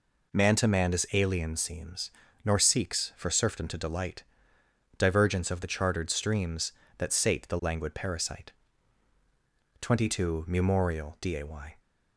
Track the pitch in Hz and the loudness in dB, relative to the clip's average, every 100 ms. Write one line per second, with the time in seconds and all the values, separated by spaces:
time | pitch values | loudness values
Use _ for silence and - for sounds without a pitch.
0 | _ _ _ 101 101 110 113 98 90 90 | _ _ _ 4 4 6 4 4 2 0
1 | - 101 95 92 80 80 - 85 80 90 | 0 2 2 0 -2 -4 -6 -8 -12 -10
2 | - - _ _ 107 101 - 127 87 - | -12 -12 _ _ 0 4 4 2 -2 -4
3 | - - 87 - 110 - 80 80 80 85 | -6 -6 -2 0 0 -2 -8 -6 -6 -4
4 | 90 - _ _ _ _ _ _ _ _ | -6 -10 _ _ _ _ _ _ _ _
5 | 95 98 104 92 85 85 90 - 92 82 | 4 6 4 2 -2 -6 -6 -2 0 0
6 | 82 - 104 107 87 82 - _ _ - | -2 -2 0 0 -2 -4 -6 _ _ -6
7 | 87 - 110 85 - 87 85 80 78 - | -2 0 2 0 -2 -4 -2 -2 -6 -6
8 | 95 85 - - - _ _ _ _ _ | -6 -4 -6 -8 -16 _ _ _ _ _
9 | _ _ _ _ _ _ _ _ - 120 | _ _ _ _ _ _ _ _ 0 2
10 | 110 - 87 80 80 90 92 95 90 80 | 2 0 -2 -2 0 2 2 2 0 -2
11 | 76 - 92 76 73 76 73 - _ _ | -8 -6 -6 -4 -8 -12 -14 -18 _ _
12 | _ | _